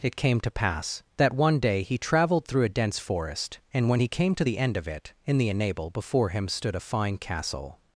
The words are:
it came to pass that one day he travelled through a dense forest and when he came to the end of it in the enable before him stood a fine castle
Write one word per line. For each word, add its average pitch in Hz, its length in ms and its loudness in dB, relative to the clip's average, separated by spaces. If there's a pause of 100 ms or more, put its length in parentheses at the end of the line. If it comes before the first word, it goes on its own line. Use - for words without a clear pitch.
it 127 140 -2
came 123 260 2
to 117 100 -2
pass 85 520 -2 (140)
that 131 160 4
one 151 260 4
day 101 240 2
he 123 160 -2
travelled 165 480 2
through 131 160 2
a 113 60 2
dense 107 280 0
forest 82 600 -6 (120)
and 123 160 2
when 120 120 4
he 123 80 4
came 180 280 0
to 165 100 0
the 120 140 0
end 123 200 0
of 78 100 -4
it 78 260 -10 (120)
in 139 140 2
the 117 100 4
enable 95 420 -2
before 113 380 2
him 98 180 -2
stood 95 300 -4
a - 40 -2
fine 104 360 -2
castle 76 640 -8 (180)